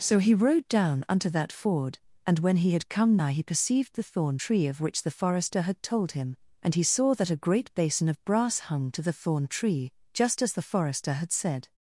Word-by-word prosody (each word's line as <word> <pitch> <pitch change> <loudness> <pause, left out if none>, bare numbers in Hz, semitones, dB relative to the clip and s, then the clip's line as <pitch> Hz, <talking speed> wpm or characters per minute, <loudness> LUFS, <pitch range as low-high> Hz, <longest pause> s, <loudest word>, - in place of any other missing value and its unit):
So 205 +1 +4
he 205 +4 +6
rode 275 +8 +4
down 165 - +1
unto 190 0 +1
that 160 -3 -2
ford, 150 -10 -2 0.3
and 175 -3 +3
when 185 +2 +3
he 180 +1 +3
had 170 -2 -1
come 225 +1 +4
nigh 150 -8 +1
he 155 +3 -2
perceived 245 - +1
the 230 - -4
thorn 150 -10 -3
tree 180 - +1
of 135 +1 -6
which 155 0 -1
the 160 - -3
forester 180 +3 -1
had 190 +1 -4
told 215 -8 -2
him, 130 -2 -6 0.2
and 170 -2 0
he 175 0 +2
saw 260 - +4
that 195 -7 -1
a 165 - +1
great 195 - 0
basin 165 -1 +1
of 150 - -5
brass 225 +3 +2
hung 135 -5 -3
to 165 - -6
the 175 +1 -2
thorn 150 -2 -2
tree, 145 - -2 0.2
just 240 +1 +1
as 245 - +2
the 180 - -4
forester 150 -5 -2
had 165 +4 -5
said. 140 -9 -1
175 Hz, 225 wpm, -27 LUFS, 150-210 Hz, 0.3 s, he